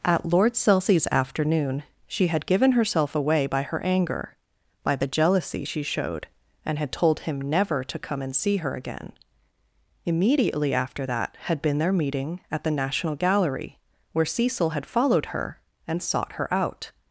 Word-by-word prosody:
At 175 -1 +2
Lord 185 +8 +4
Selsey's 190 -6 +4
afternoon 145 +1 0 0.2
she 185 - +1
had 160 -3 -2
given 230 +9 +5
herself 205 - +2
away 150 -1 +2
by 135 0 0
her 155 +3 -4
anger, 185 -1 -1 0.5
by - - +2
the 135 - -1
jealousy 160 +6 +1
she 150 - -4
showed, 145 - -4 0.4
and 155 -1 -2
had 150 -4 -3
told 160 +4 +2
him 140 -4 -4
never 155 -1 0
to 130 - -7
come 140 -2 -5
and 135 0 -6
see 205 +7 +3
her 160 -7 -3
again. 130 - -9 0.9
Immediately 170 - +2
after 130 +2 -2
that 120 -2 -3
had 165 -4 -2
been 150 -1 +1
their 170 +4 +2
meeting 150 0 -1
at 155 - -4
the 160 - 0
National 145 +3 -1
Gallery, 180 -5 0 0.4
where 160 0 +2
Cecil 235 -5 +1
had 150 -3 -4
followed 250 +4 +2
her - - -6 0.3
and 170 +2 -2
sought - - -1
her - - -4
out. - - -2
160 Hz, 170 wpm, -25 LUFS, 140-185 Hz, 0.9 s, given